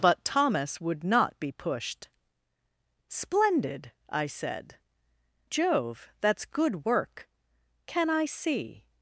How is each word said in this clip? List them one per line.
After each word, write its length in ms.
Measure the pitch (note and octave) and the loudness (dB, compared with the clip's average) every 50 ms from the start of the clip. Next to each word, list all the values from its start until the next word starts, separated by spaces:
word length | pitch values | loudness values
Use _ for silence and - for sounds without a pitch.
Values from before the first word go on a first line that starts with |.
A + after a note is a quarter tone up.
But 240 | - F3+ E3+ _ _ | 6 6 4 _ _
Thomas 560 | - - C#4 C#4+ C#4 G3+ C#3+ C#3 D3 - - | 0 2 2 4 4 2 0 -2 -4 -8 -4
would 220 | E3+ E3 E3+ D3 D#3+ | -2 -4 -2 -2 0
not 360 | F3+ A3 A#3+ F3+ - - _ | 2 4 4 4 2 -2 _
be 120 | D3+ C#3 | -6 -6
pushed. 580 | - - - F3 C#3 A#2+ - - - _ - _ _ _ _ _ _ _ _ _ _ _ _ _ _ _ _ _ _ _ _ | -6 -6 -4 -4 -4 -2 -4 -8 -10 _ -16 _ _ _ _ _ _ _ _ _ _ _ _ _ _ _ _ _ _ _ _
"Splendid," 840 | _ - - - - F4 G4+ G#4+ G#4+ F#4 D4+ D#3 C3 C#3 C#3 D3 A#2 _ _ _ - | _ -10 -10 -8 0 2 2 4 4 4 2 0 -2 -6 -10 -14 -18 _ _ _ -6
I 160 | - D3+ D3+ | -4 -4 -4
said: 500 | D3 - - - B2+ A#2+ F2+ - - - _ _ _ _ _ _ _ _ _ _ _ _ _ _ | -4 -6 -6 -6 -6 -6 -6 -10 -16 -20 _ _ _ _ _ _ _ _ _ _ _ _ _ _
"Jove, 680 | _ - D4+ E4 F#4 E4+ D3+ A#2+ A#2 A#2 - - - _ _ | _ -2 0 2 2 2 2 0 -2 -8 -12 -16 -20 _ _
that's 240 | - G#3 G#3 - - | 0 0 0 0 -6
good 380 | _ - C#4+ D#4+ D4+ G3+ D#3+ C#3+ | _ -2 0 0 0 0 -2 -2
work. 440 | A3 B3 G3+ D#3+ _ _ - - _ _ _ _ _ _ _ _ _ _ _ _ | 0 0 0 0 _ _ -20 -20 _ _ _ _ _ _ _ _ _ _ _ _
Can 220 | - - F4 E4 D#4+ | -4 0 0 2 2
I 140 | D#4+ D#4+ D#4 | 2 2 0
see?" 600 | D4 - - - D#4+ D4 G#3 A#2+ A2+ - - _ _ _ _ | -2 -4 -4 -2 -2 -2 -2 -4 -6 -12 -18 _ _ _ _